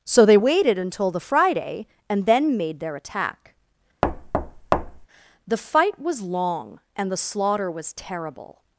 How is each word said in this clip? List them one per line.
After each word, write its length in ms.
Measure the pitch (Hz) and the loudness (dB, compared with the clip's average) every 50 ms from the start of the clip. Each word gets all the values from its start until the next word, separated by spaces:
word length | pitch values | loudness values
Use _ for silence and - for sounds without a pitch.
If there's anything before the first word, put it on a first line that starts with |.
| _ | _
So 200 | - - 247 220 | 4 6 8 8
they 120 | 208 214 | 10 8
waited 420 | 202 214 262 320 381 381 262 202 | 8 6 4 2 4 4 2 2
until 340 | 185 185 185 - - 202 185 | 0 -4 -8 -4 -2 -4 -2
the 80 | 165 170 | -2 -4
Friday 680 | - - 277 294 349 381 320 - - 147 156 185 214 _ _ _ _ | -6 0 2 2 2 2 2 -2 -4 -6 -10 -10 -12 _ _ _ _
and 180 | _ 208 202 190 | _ -2 0 4
then 320 | 214 226 262 302 311 262 | 4 4 4 4 0 0
made 220 | 214 170 156 160 143 | 0 -2 -4 -6 -8
their 160 | 175 160 147 | -8 -10 -10
attack. 600 | 139 _ - - 202 170 107 - _ _ - _ _ _ _ _ _ _ _ _ _ - - - - - - - - - - - - - _ 76 - - - - - - _ _ - - _ _ _ _ | -10 _ -10 -6 -6 -6 -6 -6 _ _ -20 _ _ _ _ _ _ _ _ _ _ -2 0 0 -6 -10 -6 -6 -6 -6 -6 -16 -20 -2 _ -2 -2 -2 -10 -16 -18 -20 _ _ -20 -20 _ _ _ _
The 100 | - 220 | -6 -6
fight 420 | 226 - - - 311 339 415 - - | -6 -6 0 0 2 2 2 -2 -4
was 220 | 285 339 339 233 | -6 -6 -6 -6
long 580 | 196 180 180 180 180 180 170 156 113 104 85 - _ _ _ | -6 -6 -4 -2 -2 -2 -4 -6 -8 -12 -18 -20 _ _ _
and 140 | - 196 190 | -6 -6 -4
the 60 | 185 | -4
slaughter 540 | 180 - - - 208 196 202 202 208 196 180 | -6 -6 -8 -4 -2 -2 0 0 -2 -4 -6
was 220 | 160 165 160 - | -6 -8 -12 -12
terrible. 720 | - - - - 190 170 160 156 - - - - - _ _ _ _ | -14 -14 -12 -10 -10 -8 -8 -10 -12 -14 -20 -20 -20 _ _ _ _